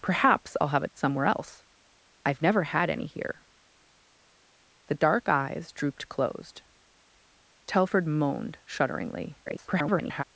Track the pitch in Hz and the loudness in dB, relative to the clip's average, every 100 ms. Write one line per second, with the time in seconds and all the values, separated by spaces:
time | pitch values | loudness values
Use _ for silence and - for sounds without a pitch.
0 | - 175 269 - - - 147 143 - - | 0 2 4 4 0 -2 2 2 -2 -2
1 | 139 139 151 - - - _ _ _ _ | -2 2 0 0 -6 -20 _ _ _ _
2 | _ _ 139 139 160 214 156 151 175 - | _ _ -2 2 2 4 2 0 0 -2
3 | 156 - - - _ _ _ _ _ _ | -6 -6 -8 -8 _ _ _ _ _ _
4 | _ _ _ _ _ _ _ _ _ - | _ _ _ _ _ _ _ _ _ 2
5 | 156 214 - 147 135 - 165 - 147 - | 4 4 2 0 0 -8 -10 -4 -4 -4
6 | - - 131 - - - _ _ _ _ | -8 -2 -2 -2 -14 -20 _ _ _ _
7 | _ _ _ _ _ _ - 185 185 196 | _ _ _ _ _ _ -2 0 2 2
8 | 165 151 147 139 55 - - - 139 - | 2 0 0 -2 -8 -12 -14 -2 0 0
9 | 82 - - 147 - - - 180 151 185 | -6 -8 -10 -12 -12 -12 -2 -2 2 0
10 | - - 139 | -2 -8 -8